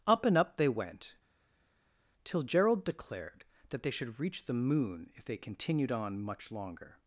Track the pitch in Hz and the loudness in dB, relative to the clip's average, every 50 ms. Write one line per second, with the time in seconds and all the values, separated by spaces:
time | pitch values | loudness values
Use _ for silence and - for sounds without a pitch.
0 | _ - 220 - - 240 180 160 175 - - - 151 139 113 110 98 85 - - | _ 4 4 4 6 6 6 6 4 4 2 2 2 2 2 0 -4 -6 -8 -14
1 | - - - _ _ _ _ _ _ _ _ _ _ _ _ _ _ _ _ _ | -18 -18 -20 _ _ _ _ _ _ _ _ _ _ _ _ _ _ _ _ _
2 | _ _ _ _ _ - - 170 139 123 - 175 196 226 233 196 185 175 160 - | _ _ _ _ _ -4 -4 -2 -2 2 4 4 6 6 4 2 0 -4 -6 -6
3 | - - 113 92 80 82 - - - _ _ _ - - - 127 - 143 131 - | -10 -10 -10 -8 -8 -10 -14 -18 -20 _ _ _ -12 -10 -10 -4 -4 -4 -4 -2
4 | 139 117 110 120 151 190 185 - - - 123 120 123 135 147 156 127 101 87 82 | -6 -6 -4 -4 -4 -4 -4 -6 -6 -2 -2 0 2 2 4 2 2 0 -4 -8
5 | 82 - _ - - - 113 - - 110 101 - - - 160 151 139 123 127 113 | -12 -16 _ -16 -8 -8 -8 -8 -6 -10 -8 -6 -2 0 2 2 2 2 0 -2
6 | 107 101 98 101 104 104 98 - - - 113 107 98 92 85 80 - 76 - _ | -2 -4 -4 -4 -4 -6 -6 -8 -10 -10 -8 -8 -8 -8 -10 -12 -16 -20 -20 _
7 | _ | _